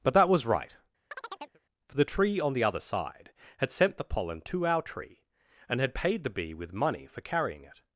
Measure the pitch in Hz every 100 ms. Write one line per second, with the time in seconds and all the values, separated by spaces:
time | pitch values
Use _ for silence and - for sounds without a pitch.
0 | 143 185 185 180 113 92 58 - _ _
1 | _ - - 392 302 _ _ _ _ 135
2 | 143 - 202 202 147 131 110 85 - 101
3 | 73 - - _ - - 135 - 196 -
4 | - - 85 82 - 180 170 165 - -
5 | 95 - _ _ _ _ - 120 131 -
6 | 170 220 139 98 82 80 85 95 147 -
7 | - - - 170 131 76 71 - _